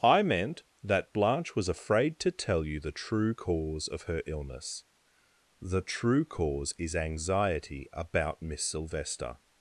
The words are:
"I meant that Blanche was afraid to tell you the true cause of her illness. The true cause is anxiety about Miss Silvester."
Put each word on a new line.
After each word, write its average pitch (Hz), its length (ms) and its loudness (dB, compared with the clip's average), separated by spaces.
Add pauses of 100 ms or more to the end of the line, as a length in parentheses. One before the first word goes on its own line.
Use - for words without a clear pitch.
"I 156 200 8
meant 113 400 0 (200)
that 98 300 2
Blanche 120 440 2
was 92 120 0
afraid 117 520 2
to 180 120 0
tell 82 320 0
you 76 160 -4
the 73 120 -4
true 110 420 0
cause 78 560 -2
of - 160 -6
her 82 240 -2
illness. 69 560 -8 (760)
The 92 220 0
true 123 420 2
cause 71 540 -2
is 82 180 -4
anxiety 80 960 -2
about 80 480 -2
Miss 80 220 -6
Silvester." 78 760 -6 (240)